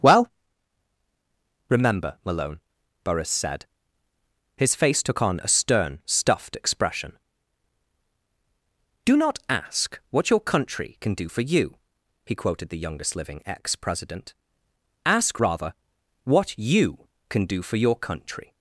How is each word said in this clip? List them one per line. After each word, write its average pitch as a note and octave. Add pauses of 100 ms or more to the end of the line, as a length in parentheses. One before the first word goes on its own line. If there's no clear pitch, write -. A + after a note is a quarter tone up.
"Well" G#3 (1400)
"Remember, A2
Malone," D#2 (440)
Burris E2
said. - (920)
His C3
face D3
took -
on F#2
a -
stern, F2
stuffed -
expression. - (1900)
"Do B3
not D4+
ask - (100)
what D3
your G#3+
country -
can G#2+
do E2+
for A#2+
you," C#3+ (480)
he A#2
quoted E2
the E2+
youngest D#2+
living D2
ex -
President. - (680)
"Ask G3+
rather E2+ (520)
what E3+
you A#2+ (220)
can G2+
do F2+
for -
your A#2
country." -